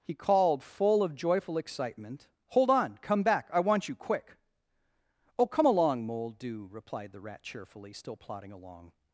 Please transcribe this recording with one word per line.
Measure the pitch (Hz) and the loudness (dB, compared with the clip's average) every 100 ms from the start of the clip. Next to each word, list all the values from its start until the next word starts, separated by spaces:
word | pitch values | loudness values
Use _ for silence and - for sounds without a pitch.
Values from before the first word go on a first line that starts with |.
he | - | -10
called, | 151 - 196 185 139 | -6 2 4 4 2
full | - - 202 214 | -4 0 2 4
of | 185 | 2
joyful | 139 170 185 190 160 | -2 0 0 0 -6
excitement, | - - 123 - 107 135 _ _ _ | -6 -6 -8 -8 -14 -14 _ _ _
"hold | 254 262 | 2 4
on! | 269 147 104 | 4 2 -6
Come | - 208 | 0 2
back! | 202 185 - | 4 2 2
I | 175 | 0
want | 185 214 - | 2 2 0
you, | |
quick!" | 135 - 143 _ - _ _ _ _ _ _ _ _ _ - | -10 -4 -4 _ -20 _ _ _ _ _ _ _ _ _ 0
"Oh, | |
come | 240 - 302 | 0 4 4
along, | 196 160 127 113 | 6 4 2 -4
Mole, | 113 113 | -6 -8
do!" | 107 123 110 98 | -8 -10 -8 -12
replied | 107 - 117 104 | -16 -10 -10 -10
the | 98 | -14
Rat | 104 101 | -14 -14
cheerfully, | - 120 95 107 101 | -14 -14 -16 -16 -16
still | 101 - 110 | -14 -14 -14
plodding | - 101 98 | -12 -12 -12
along. | 98 92 87 85 _ _ | -16 -16 -18 -20 _ _